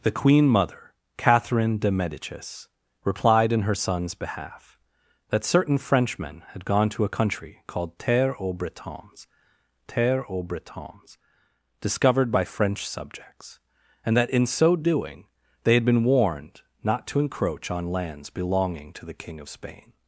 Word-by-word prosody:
The 110 Hz, -, +2 dB
Queen 145 Hz, +6 st, +6 dB
Mother, 100 Hz, -9 st, +1 dB, 0.2 s
Catherine 120 Hz, -2 st, +3 dB
de 105 Hz, -1 st, 0 dB
Medicis, 90 Hz, -5 st, -6 dB, 0.4 s
replied 110 Hz, +3 st, +4 dB
in 115 Hz, -, +2 dB
her 105 Hz, 0 st, 0 dB
son's 90 Hz, -3 st, -3 dB
behalf, -, -, -11 dB, 0.5 s
that 110 Hz, 0 st, 0 dB
certain 175 Hz, -5 st, +3 dB
Frenchmen 125 Hz, -10 st, -1 dB
had 95 Hz, -1 st, -13 dB
gone 105 Hz, +1 st, +2 dB
to 105 Hz, +1 st, -2 dB
a 100 Hz, -, 0 dB
country 105 Hz, -3 st, -3 dB
called 85 Hz, -1 st, -7 dB
Terre 130 Hz, +2 st, +2 dB
aux 95 Hz, -1 st, -3 dB
Bretons 90 Hz, -, -11 dB, 0.6 s
Terre 130 Hz, +2 st, 0 dB
aux 90 Hz, -1 st, -4 dB
Bretons, 90 Hz, -, -12 dB, 0.6 s
discovered 130 Hz, -2 st, +2 dB
by -, -, +2 dB
French 100 Hz, -1 st, -2 dB
subjects, -, -, -13 dB, 0.5 s
and 115 Hz, 0 st, +2 dB
that 120 Hz, 0 st, +3 dB
in 125 Hz, -1 st, +3 dB
so 160 Hz, +7 st, +4 dB
doing 165 Hz, -2 st, -2 dB, 0.4 s
they 115 Hz, -, +6 dB
had 120 Hz, -1 st, +4 dB
been 120 Hz, -1 st, +4 dB
warned 100 Hz, -, +1 dB, 0.2 s
not -, -, -1 dB
to 140 Hz, -, 0 dB
encroach 145 Hz, -2 st, -3 dB
on 90 Hz, 0 st, -4 dB
lands 80 Hz, -5 st, -6 dB
belonging 90 Hz, -4 st, -3 dB
to -, -, -14 dB
the -, -, -11 dB
King 80 Hz, -2 st, -13 dB
of 75 Hz, -, -14 dB
Spain. -, -, -15 dB
110 Hz, 150 wpm, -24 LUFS, 90-125 Hz, 0.6 s, Queen